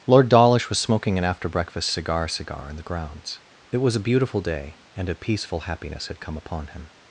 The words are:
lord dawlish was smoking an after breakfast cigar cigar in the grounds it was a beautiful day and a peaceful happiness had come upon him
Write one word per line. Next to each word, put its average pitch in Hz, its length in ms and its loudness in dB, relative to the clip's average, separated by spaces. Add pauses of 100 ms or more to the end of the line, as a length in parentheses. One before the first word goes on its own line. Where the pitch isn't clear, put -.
lord 127 220 8
dawlish 120 380 8
was - 120 -4
smoking 104 400 0
an 90 40 0
after 90 240 -2
breakfast 85 440 -4
cigar 82 360 -2
cigar 76 420 -10
in 76 60 -12
the 80 80 -14
grounds 80 560 -10 (320)
it 123 60 -2
was 127 180 2
a 113 40 0
beautiful 120 420 0
day 78 360 -6 (180)
and 92 120 -4
a 87 80 -4
peaceful 95 460 -4
happiness 78 460 -10
had - 120 -12
come 78 180 -10
upon 76 300 -10
him 76 240 -16 (180)